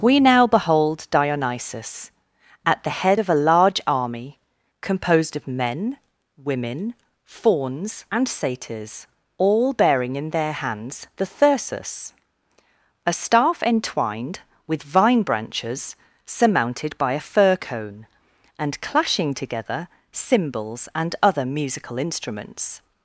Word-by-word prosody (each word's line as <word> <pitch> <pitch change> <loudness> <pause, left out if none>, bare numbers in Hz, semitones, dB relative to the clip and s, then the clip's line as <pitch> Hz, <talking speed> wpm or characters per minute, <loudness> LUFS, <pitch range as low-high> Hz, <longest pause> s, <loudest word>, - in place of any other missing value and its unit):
We 250 +6 +6
now 250 -2 +8
behold 160 -8 +3
Dionysus 125 -5 -2 0.6
at - - +2
the - - -2
head 195 +3 +2
of 220 -3 0
a 155 -4 +3
large 175 +5 +5
army 125 +2 -2 0.4
composed 170 -5 +1
of 150 - -8
men, 130 - -3 0.4
women, 140 - -5 0.3
fauns, 170 - -2
and 245 +4 +1
satyrs, 115 - -6 0.3
all 215 +8 +3
bearing 130 - +2
in 155 +3 -6
their 155 -2 -1
hands 125 -2 -7
the 195 - -1
Thyrsus 285 +7 0 0.9
(a 175 - +2
staff 245 - +3
entwined 180 - -1 0.3
with 160 -3 -3
vine 220 - +4
branches 115 - -4 0.3
surmounted 155 - +1
by 135 -3 0
a 150 - -5
fir 195 -3 +5
cone), 110 - -10 0.5
and 145 -2 -4
clashing 215 - +1
together 135 +6 -6 0.2
cymbals 120 - -2
and 165 +2 -3
other 165 -10 +4
musical 135 -3 -5
instruments. 135 -8 -6
155 Hz, 115 wpm, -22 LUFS, 125-200 Hz, 0.9 s, now